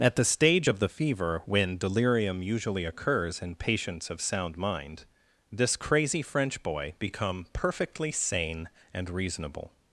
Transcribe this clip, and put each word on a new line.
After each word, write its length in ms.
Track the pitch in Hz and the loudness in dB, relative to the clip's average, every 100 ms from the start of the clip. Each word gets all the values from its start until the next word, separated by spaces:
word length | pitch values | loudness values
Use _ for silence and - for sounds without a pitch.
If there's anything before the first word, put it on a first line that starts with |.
At 140 | 123 | 6
the 100 | - | 4
stage 440 | 120 - 156 180 151 | 2 6 6 6 4
of 120 | 98 | 2
the 80 | 101 | 0
fever 560 | - 156 101 85 82 | 2 0 2 0 0
when 320 | - 101 95 92 | 2 2 4 0
delirium 640 | 95 101 123 120 101 92 | 0 2 4 4 2 -2
usually 440 | 92 113 113 95 | -2 -2 -2 -2
occurs 580 | 82 - - 131 85 80 | -2 -2 0 0 0 -4
in 140 | 90 87 | -8 -4
patients 520 | - 110 - 82 - | -2 0 -2 -8 -8
of 120 | 82 | -6
sound 360 | - 101 87 80 | -2 -2 -2 -2
mind, 480 | 98 85 71 78 - _ _ _ _ | -4 -4 -8 -14 -18 _ _ _ _
this 240 | 104 123 | 0 0
crazy 480 | - - 151 147 170 | 0 2 2 2 -2
French 400 | 135 143 139 - | -2 -2 -2 -2
boy 300 | 92 76 73 - | -4 -4 -6 -4
become 460 | 101 - 101 92 87 | -6 -2 -4 -4 -6
perfectly 600 | - 180 - 180 - 156 | -2 -2 -2 -6 -4 -4
sane 560 | - - 92 80 80 82 _ _ | -2 -2 0 -2 -4 -10 _ _
and 160 | 92 87 | -8 -4
reasonable!" 640 | 87 92 - 76 73 - _ _ | -2 -2 -4 -6 -8 -14 _ _